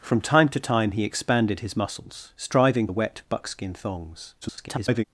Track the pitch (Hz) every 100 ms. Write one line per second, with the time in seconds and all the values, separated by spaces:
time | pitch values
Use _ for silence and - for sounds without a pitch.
0 | - 120 - 156 151 143 - 117 110 98
1 | 104 - - 120 110 98 98 - 101 -
2 | - - - - - 131 131 120 107 95
3 | 110 - _ 113 - - 95 87 107 92
4 | 82 82 - _ - - - 123 101 117
5 | 110